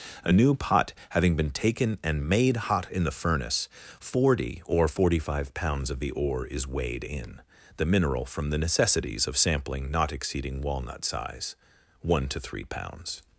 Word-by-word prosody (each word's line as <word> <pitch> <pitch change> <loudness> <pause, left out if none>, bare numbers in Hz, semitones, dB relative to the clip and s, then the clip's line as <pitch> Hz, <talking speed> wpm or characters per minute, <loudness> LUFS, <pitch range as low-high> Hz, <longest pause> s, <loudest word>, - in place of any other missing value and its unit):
A - - +4
new 130 +10 +7
pot - - +2 0.2
having 85 -1 +3
been 75 -2 0
taken 110 - +1
and 75 -2 -1
made 120 +7 +4
hot 115 - -1
in 90 -2 0
the 80 - 0
furnace, 80 -7 0 0.3
forty 125 - +1
or 85 -1 +3
forty 85 -1 +2
five 70 -2 -4
pounds 70 -2 -3
of 70 -3 -6
the - - -4
ore 65 -3 -2
is 65 - -5
weighed 65 -3 -5
in 75 -4 -9 0.3
(the 80 - -1
mineral 80 -9 +2
from 75 - -5
the 75 - 0
necessities 80 +1 +3
of - - -4
sampling 70 -3 +2
not 80 - +1
exceeding 65 -1 -5
walnut 65 -3 -6
size); - - -4 0.4
one 75 -5 +1
to - - -4
three - - -9
pounds. - - -8
75 Hz, 170 wpm, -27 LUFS, 70-90 Hz, 0.4 s, new